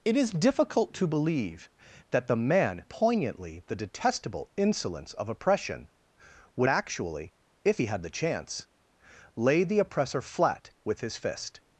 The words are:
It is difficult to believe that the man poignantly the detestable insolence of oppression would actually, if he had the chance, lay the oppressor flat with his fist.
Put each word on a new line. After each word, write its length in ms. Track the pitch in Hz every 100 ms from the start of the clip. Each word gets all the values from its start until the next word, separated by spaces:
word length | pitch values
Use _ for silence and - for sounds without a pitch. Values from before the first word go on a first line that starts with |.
It 140 | 226 240
is 140 | 233
difficult 640 | 165 220 277 302 269 214
to 100 | -
believe 640 | 175 151 156 156 95 82 - _ - - _
that 160 | 135
the 100 | 127
man 500 | 117 120 185 123 87
poignantly 800 | - - 220 233 123 - 90 85 -
the 80 |
detestable 760 | 101 104 - - - - 87 -
insolence 600 | - 202 - 104 80 76
of 160 | - 104
oppression 580 | 113 185 196 - 71 - _ _ _ - - -
would 140 | - 127
actually, 640 | 165 - - 92 76 82 _ _ _
if 160 | 196 214
he 80 | 113
had 180 | 104
the 60 | 85
chance, 580 | - 165 104 71 - - _ _ _ - - -
lay 300 | - 123 156
the 160 | 180 208
oppressor 420 | 185 - 131 139
flat 480 | - - 160 - - _
with 160 | - 104
his 160 | 117 -
fist. 460 | 98 - - - _